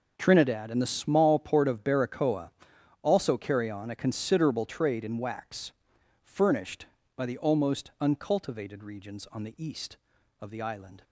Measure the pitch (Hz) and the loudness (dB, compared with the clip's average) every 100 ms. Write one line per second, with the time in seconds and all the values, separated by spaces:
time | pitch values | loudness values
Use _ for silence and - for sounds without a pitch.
0 | _ - - 185 131 107 113 120 123 - | _ 0 6 6 6 0 -4 -2 -2 -2
1 | - 156 156 151 - 151 139 113 139 139 | 0 4 4 4 2 2 2 0 0 0
2 | 123 - 139 95 78 _ - _ _ _ | 0 -2 -2 -2 -8 _ -20 _ _ _
3 | - 185 - 131 - 135 113 101 113 117 | 2 2 2 -2 0 -2 -2 -6 -8 -2
4 | 131 - - 190 156 113 110 - 160 117 | -2 -2 0 4 4 2 -6 -2 -2 0
5 | 107 117 123 104 - - - _ _ _ | -4 -4 -4 -8 -12 -14 -14 _ _ _
6 | _ _ _ - 202 127 92 - - _ | _ _ _ 2 4 4 -2 -14 -18 _
7 | _ - 123 123 156 156 143 135 - _ | _ -6 -6 0 2 4 2 0 -6 _
8 | 143 147 - 202 - 110 101 101 104 104 | 0 0 0 -2 -2 -8 -10 -10 -12 -12
9 | 101 101 - 113 107 - 160 - - - | -12 -12 -10 -8 -10 -8 -10 -8 -12 -14
10 | _ _ _ _ 107 110 110 107 95 98 | _ _ _ _ -14 -8 -6 -8 -12 -20
11 | _ | _